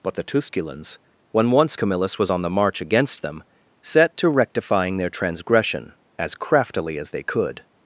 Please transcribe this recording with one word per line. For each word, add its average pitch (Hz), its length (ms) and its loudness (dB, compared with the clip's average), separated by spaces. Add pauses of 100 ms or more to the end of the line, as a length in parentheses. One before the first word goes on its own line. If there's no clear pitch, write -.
But 92 120 -4
the - 80 -4
Tusculans, 78 720 -6 (340)
when 113 200 2
once 147 260 4
Camillus 95 440 -2
was 95 140 0
on 90 120 0
the 87 80 -2
march 98 300 0
against 110 420 0
them, 78 220 -10 (380)
set - 360 2
to 180 100 2
rectifying 104 680 0
their 90 140 -2
transgression. 87 840 0 (240)
as 85 160 -4
craftily 90 640 0
as 73 140 -8
they 69 120 -8
could. 76 440 -4 (180)